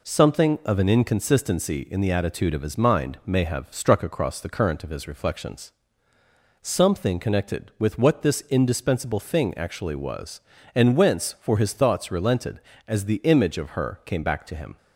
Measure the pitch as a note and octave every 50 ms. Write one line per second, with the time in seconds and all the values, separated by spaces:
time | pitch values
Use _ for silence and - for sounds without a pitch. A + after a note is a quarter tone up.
0 | _ - - - D#3 D3+ D3 - D#3+ D3+ D3+ - - - G#2 F#2+ F#2+ F#2+ A2 A#2+
1 | A#2 - A#2 G2 - - C#3+ B2 - - F#2 E2 - - D#2+ C#2 B1+ - - F#2+
2 | G2 F#2+ F2+ F2+ F2 E2+ - - G2+ E2+ D2+ D2 C#2 D2+ - - A2+ A#2+ A2 D#2+
3 | C2 C2 C2 - _ - F#2 F#2+ F2 E2 E2 C2+ C2 _ - - - - A2+ -
4 | - E2 - - D2 C2+ - - - F2+ - - A#2 F2+ D#2 C#2+ - D2+ D#2+ C#2+
5 | - - C#2+ - - D#2+ D#2 - - - G1+ - - - _ _ _ _ _ _
6 | _ _ _ _ _ _ _ _ _ _ _ _ _ - - - F3+ G3 G3 -
7 | - G#2 F2 F2 - A2+ G2+ G2+ F#2+ - - - - - _ _ G#2+ G#2+ - -
8 | A#2 D3 D#3+ - - D3+ C3+ - - _ C3+ C3 C3 A#2+ A#2+ - - D3 C3 A#2+
9 | - A#2+ A2 G2+ - - - E3+ C3+ F#2 - - E2 E2+ - - G2 E2 D2 C#2
10 | C#2 C2+ A1 G1+ - - - - _ _ _ - - - _ B2+ A#2+ B2 B2 D3
11 | G3+ F3 G#2 F2 - - - _ _ - A2+ G#2 A2+ G2+ - - C#3+ B2 G2 -
12 | - - F#2+ E2+ F2+ A#2 B2+ A#2+ - - - - _ - - - _ - A2 G#2
13 | G2 G2+ G#2+ G2 - D#3+ D#3+ C#3 G#2 E2 - E2+ D2+ D2 - - D2 B1 G2 _
14 | _ - - E2 D2+ E2 D2+ - - - E2+ D2+ - G1+ - _ _ _ _